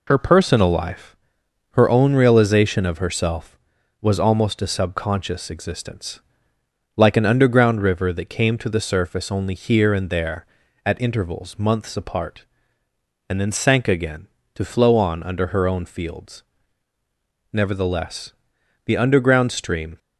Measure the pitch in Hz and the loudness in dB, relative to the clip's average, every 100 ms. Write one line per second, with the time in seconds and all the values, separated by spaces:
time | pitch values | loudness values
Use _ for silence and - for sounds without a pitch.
0 | - 139 - 185 - 120 90 85 82 - | 0 0 4 4 4 2 4 2 -4 -12
1 | - _ _ _ _ _ _ - 120 120 | -18 _ _ _ _ _ _ 2 4 4
2 | 139 139 123 117 104 107 104 - 92 85 | 4 4 6 6 4 2 2 0 -4 -4
3 | 90 - 85 82 - _ _ _ _ _ | -6 -4 -4 -4 -12 _ _ _ _ _
4 | 107 98 101 110 104 - 98 - 92 - | -2 2 2 2 0 -2 -6 -4 -4 -4
5 | 107 98 - 87 - 85 - 85 - - | -4 -4 -4 -10 -10 -12 -10 -10 -12 -14
6 | - - _ _ _ _ _ _ _ - | -16 -16 _ _ _ _ _ _ _ 4
7 | 107 113 107 123 131 120 120 107 98 90 | 4 4 2 4 4 4 2 2 -2 0
8 | 92 87 87 - 113 117 120 107 - 95 | -4 -4 -10 -2 -2 -2 -4 -4 -2 -2
9 | 87 95 - 98 95 90 - 110 107 101 | -2 -6 -6 -4 -4 -6 0 2 2 0
10 | 92 87 80 85 _ _ _ _ 104 98 | -2 -4 -4 -8 _ _ _ _ -4 -2
11 | 123 113 85 87 - - 104 113 - - | -2 -2 -4 -8 -12 -4 -2 -2 -4 -10
12 | - 90 85 - _ _ _ _ _ _ | -6 -8 -8 -12 _ _ _ _ _ _
13 | _ _ _ 95 101 104 - 135 123 87 | _ _ _ -4 -4 0 2 2 2 -2
14 | 80 78 98 _ _ - 101 120 120 117 | -4 -10 -18 _ _ -10 -6 2 4 4
15 | 92 82 85 92 90 98 92 92 85 - | 2 -2 -6 -6 -2 0 0 -2 -6 -8
16 | 82 - - - _ _ _ _ _ _ | -10 -10 -18 -20 _ _ _ _ _ _
17 | _ _ _ _ _ 104 98 98 92 87 | _ _ _ _ _ -4 -2 -2 -2 -2
18 | 80 - - _ _ _ _ _ - 104 | -6 -12 -16 _ _ _ _ _ -4 0
19 | 127 139 127 131 123 - - 85 80 82 | 4 4 4 4 2 -4 -6 -6 -6 -16
20 | _ | _